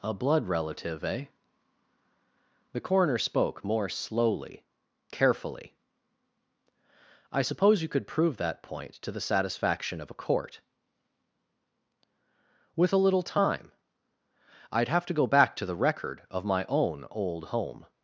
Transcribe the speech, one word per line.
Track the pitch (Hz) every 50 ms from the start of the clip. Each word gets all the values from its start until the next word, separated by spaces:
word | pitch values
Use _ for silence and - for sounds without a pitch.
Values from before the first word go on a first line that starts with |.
| -
"A | 107 107
blood | 98 123 135 156 156 120
relative, | 90 87 82 80 78 76 - - 85 82 76 87
eh?" | 82 90 123 143 - _ _ _ _ _ _ _ _ _ _ _ _ _ _ _ _ _ _ _ _ _ _ _ _ _ _ _ _ -
The | 117
coroner | - - 185 190 180 156 127
spoke | 110 - - - 143 104 76 - - -
more | 98 110 113 101
slowly, | 90 - - - - 107 117 120 113 104 78 67 65 - - _ _ _ _ _ _ _ _ _ _
carefully. | - - 135 131 117 - - 82 67 - - - _ _ _ _ _ _ _ _ _ _ _ _ _ _ _ _ _ _ _ _ _ _ _ _ _ _ - - - _ _ _
"I | - 135
suppose | 131 - 135 - 190 208 220 175
you | 160
could | 151 - 131 101
prove | - - - 165 170 123
that | - 92 82 - _
point | - - 78 76 69 - - -
to | - -
the | 98 107
satisfaction | - - 107 98 95 95 - - - 95 85 - - - 87 80
of | 76 -
a | -
court." | - - - 143 87 67 - - - _ _ _ _ _ _ _ _ _ _ _ _ _ _ _ _ _ _ _ _ _ _ _ _ _ _ _ _ _ _ _ _ _ _ _ _ _ _ _ _ _ _ _
"With | 156 175 175 -
a |
little | 190 190 190 185 185
time. | 180 - - 202 196 151 90 - - - _ _ _ _ _ _ _ _ _ _ _ _ _ _ _ _ - - - -
I'd | - 117 120
have | - 147 175 -
to | - 170
go | 151 135
back | 110 131 143 131 - -
to | - 104
the | 90 90
record | 85 117 151 151 - - 71 67 - - _
of | 95 92 90
my | 104 95 92 -
own | - 131 156 135 90 78 71 67 -
old | - 110 101 90 85 82 80
home. | - - 117 92 69 58 57 - _ _ _